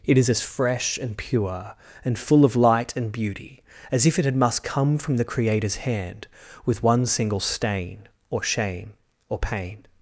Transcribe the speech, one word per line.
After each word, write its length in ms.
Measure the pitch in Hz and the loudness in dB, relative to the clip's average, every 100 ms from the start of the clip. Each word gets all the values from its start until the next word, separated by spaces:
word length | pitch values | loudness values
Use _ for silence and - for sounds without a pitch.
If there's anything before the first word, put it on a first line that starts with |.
It 120 | - 131 | 4 4
is 120 | 123 | 4
as 120 | 117 | 0
fresh 560 | - - 123 123 - - | -4 -2 -2 0 -4 -6
and 200 | 123 107 | -8 -8
pure 580 | - 123 95 92 101 - - - | -2 -2 -2 -6 -10 -18 -20 -8
and 140 | 135 113 | -6 -4
full 260 | - 151 | 4 6
of 120 | 139 | 6
light 380 | 120 120 113 123 | 6 6 4 0
and 160 | - 113 | -6 -6
beauty 520 | 110 107 98 - - _ - - | -4 -4 -6 -14 -20 _ -20 -4
as 140 | 131 | 2
if 120 | 139 156 | 2 2
it 80 | |
had 100 | 139 | 0
must 280 | 131 120 - | 2 2 0
come 360 | - 139 139 147 | -4 0 2 0
from 180 | - 123 | 0 -2
the 80 | |
Creator's 520 | 117 - 113 107 104 - | 0 0 0 0 -2 -4
hand 520 | 131 110 90 107 - - - - | -4 -4 -6 -12 -18 -20 -20 -6
with 180 | - 113 | -4 0
one 240 | 117 117 120 | 2 2 2
single 340 | - 110 101 | 0 -2 -2
stain 680 | - - 110 101 90 101 104 _ _ | -4 -4 -2 -4 -6 -12 -20 _ _
or 120 | 117 | -6
shame 500 | - - 101 92 104 - _ _ _ | -4 -2 -4 -6 -12 -18 _ _ _
or 100 | 101 | -4
pain. 520 | - 107 90 104 - _ | -4 -4 -8 -12 -20 _